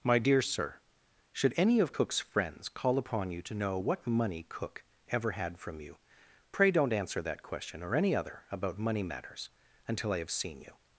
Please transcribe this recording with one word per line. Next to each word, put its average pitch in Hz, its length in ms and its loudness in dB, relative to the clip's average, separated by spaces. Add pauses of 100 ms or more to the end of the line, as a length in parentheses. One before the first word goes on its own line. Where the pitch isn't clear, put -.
"My 120 140 6
dear 135 240 6
Sir, - 380 -4 (520)
Should - 260 2
any 226 220 6
of 165 140 2
Cook's - 300 0
friends 82 500 -4
call 131 300 0
upon 98 320 -2
you 87 100 -4
to 104 140 -10
know 98 240 0
what 117 300 -2
money 113 420 0
Cook - 340 -8 (260)
ever 113 240 0
had 87 260 -4
from 80 220 -10
you, 73 180 -14 (520)
pray 196 220 4
don't 139 200 4
answer 95 300 -2
that 80 200 -4
question - 380 -8
or 87 140 -4
any 180 180 4
other 82 380 -2
about 92 260 -2
money 107 280 0
matters - 460 -8 (360)
until 113 260 -2
I 90 60 0
have 82 120 -4
seen 76 300 -6
you. - 120 -16 (260)